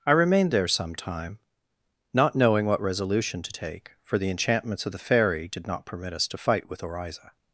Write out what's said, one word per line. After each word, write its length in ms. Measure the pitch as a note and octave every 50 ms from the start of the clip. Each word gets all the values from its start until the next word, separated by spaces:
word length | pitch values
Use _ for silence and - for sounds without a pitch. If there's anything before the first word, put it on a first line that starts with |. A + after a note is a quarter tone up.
| _
I 60 | C#3+
remained 400 | D3 D#3+ E3+ F3+ F#3+ G3 F#3+ F3
there 160 | C3 G2+ F#2
some 280 | E2+ - - F2+ E2 E2
time, 440 | - - F#2+ E2+ E2 E2 E2+ G2+ - _ _ _ _ _ _ _ _ _ _ _ _ _ _ -
not 220 | B2+ C#3 D3 -
knowing 300 | C3+ B2+ A2+ G#2+ G#2 G#2
what 160 | G#2 G#2 -
resolution 600 | G2+ F#2+ F#2 G2+ G2 F#2+ G2+ A2+ A#2 - - F2+ E2+
to 100 | -
take; 400 | - - - D#2+ E2 - _ - _ _
for 160 | _ - -
the 120 | G2+ G2 F#2+
enchantments 560 | F2+ F2 - - A#2 A2 - A#2+ G2+ - -
of 60 | G#2+
the 60 | F#2+
Fairy 500 | F#2 - - B2 A#2 A2 G2+ E2+ D#2 E2
did 200 | F2+ - F#2 E2
not 180 | - F2 - -
permit 280 | - - F2 F#2 F2+ E2+
us 140 | D#2+ - -
to 80 | -
fight 320 | - - - A2+ G2 - -
with 120 | - -
Oriza. 500 | - E2 E2+ F2 F2 E2+ E2 - _ - _ _ _ _